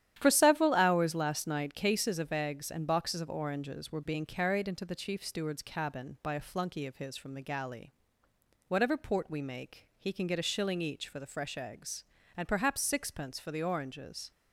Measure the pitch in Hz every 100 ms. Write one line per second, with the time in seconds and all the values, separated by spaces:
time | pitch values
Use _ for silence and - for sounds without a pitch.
0 | _ - 285 - 302 294 311 214 185 175
1 | 165 160 151 151 - 147 147 - 208 208
2 | - 165 156 156 147 139 - - 156 165
3 | - 170 165 160 147 143 139 147 151 156
4 | 147 156 156 - 180 202 196 180 180 175
5 | - 196 - - 156 147 - 170 151 143
6 | 135 139 151 147 - 185 180 165 135 -
7 | 135 - 135 135 135 143 131 120 - _
8 | _ _ _ _ _ _ _ 185 240 302
9 | - 196 - 151 139 127 131 - _ _
10 | 196 196 180 175 165 - 196 180 160 -
11 | - 147 135 - 143 - 120 - - -
12 | - _ _ - 175 202 269 - - 285
13 | - - 135 - - 156 170 170 135 139
14 | 131 - - _ _